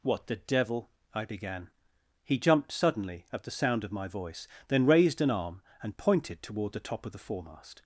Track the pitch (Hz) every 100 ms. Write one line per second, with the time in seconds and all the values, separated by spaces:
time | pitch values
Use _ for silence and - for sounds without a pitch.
0 | 135 104 - 107 - 131 113 117 - _
1 | _ 110 110 104 98 92 87 _ _ _
2 | _ _ - 131 165 151 - - 170 113
3 | 98 87 _ 107 - - 135 117 101 101
4 | 95 101 87 - - - - 135 127 160
5 | 175 - 143 104 85 90 _ _ 110 -
6 | - 190 - 87 - 104 104 110 - 113
7 | 107 101 - 98 82 78 - -